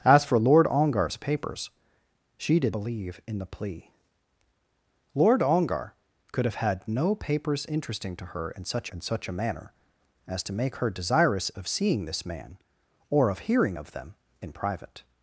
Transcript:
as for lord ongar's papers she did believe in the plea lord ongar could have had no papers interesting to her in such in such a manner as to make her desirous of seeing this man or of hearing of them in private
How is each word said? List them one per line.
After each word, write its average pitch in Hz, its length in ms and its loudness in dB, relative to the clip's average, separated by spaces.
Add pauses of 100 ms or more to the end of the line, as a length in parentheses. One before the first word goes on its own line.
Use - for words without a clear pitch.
as 143 220 8
for 123 140 4
lord 143 280 8
ongar's 127 500 2
papers - 520 -6 (680)
she 165 220 2
did 117 160 0
believe 104 540 -6
in 104 140 -4
the 92 60 -4
plea 92 440 -10 (1200)
lord 202 280 4
ongar 135 540 2 (360)
could 123 140 0
have 113 100 -2
had 101 320 -2
no 147 280 0
papers 147 500 -4
interesting 110 520 -6
to 90 80 -12
her 82 260 -8
in 92 120 -12
such - 280 -6
in 87 120 -10
such - 300 -6
a 92 40 -6
manner 92 400 -4 (540)
as 92 160 -4
to - 100 -6
make 123 240 -2
her 117 140 0
desirous 104 600 0
of - 160 -12
seeing 151 380 -2
this 80 200 -8
man 82 320 -10 (520)
or 143 200 4
of 95 100 -2
hearing 175 380 0
of 71 180 -10
them 69 220 -12 (260)
in 76 120 -10
private - 500 -8 (200)